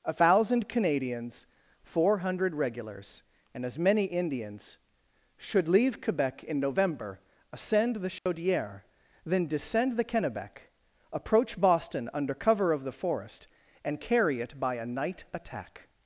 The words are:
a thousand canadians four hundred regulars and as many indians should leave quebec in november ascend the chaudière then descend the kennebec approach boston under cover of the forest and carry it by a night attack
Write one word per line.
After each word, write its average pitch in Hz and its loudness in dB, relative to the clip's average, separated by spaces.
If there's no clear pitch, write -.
a 160 -4
thousand 208 4
canadians 131 0
four 185 2
hundred 185 -2
regulars 113 -6
and 127 -6
as 123 -6
many 196 4
indians 135 -6
should 180 0
leave 226 4
quebec 143 -2
in 151 -2
november 135 -2
ascend 226 0
the 185 -4
chaudière 165 -2
then 175 2
descend 220 0
the 233 0
kennebec 127 -4
approach 214 2
boston 170 2
under 139 -2
cover 202 2
of 143 0
the 135 -4
forest 123 -4
and 147 -4
carry 175 2
it 127 -8
by 127 0
a 117 -4
night 135 -4
attack - -12